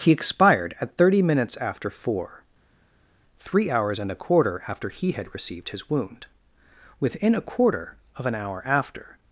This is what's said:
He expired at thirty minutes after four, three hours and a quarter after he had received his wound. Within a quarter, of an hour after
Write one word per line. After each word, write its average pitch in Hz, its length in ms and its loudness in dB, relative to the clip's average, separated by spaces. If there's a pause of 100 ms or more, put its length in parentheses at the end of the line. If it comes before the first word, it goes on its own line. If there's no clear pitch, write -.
He - 80 4
expired 151 720 2
at - 160 -8
thirty 190 260 6
minutes 147 360 2
after - 340 -6
four, - 540 -6 (920)
three 202 320 0
hours 104 280 0
and 101 140 -6
a 90 40 -6
quarter 113 520 2
after 101 220 -6
he 185 220 -4
had - 220 -8
received - 360 -10
his - 180 -12
wound. 131 380 -4 (760)
Within 202 340 0
a 214 60 0
quarter, 147 560 0 (180)
of 127 120 -10
an 120 80 0
hour 101 320 -6
after - 520 -4 (140)